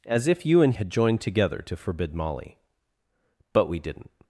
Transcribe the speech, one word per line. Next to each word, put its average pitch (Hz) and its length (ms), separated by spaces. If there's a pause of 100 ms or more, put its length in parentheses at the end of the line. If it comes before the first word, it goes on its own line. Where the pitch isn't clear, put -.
"As 120 220
if 175 180
you 165 160
and 135 120
had 104 180
joined 113 300
together 98 460
to 90 100
forbid 82 380
Molly." 80 460 (920)
"But 104 120
we 82 140
didn't." - 320 (180)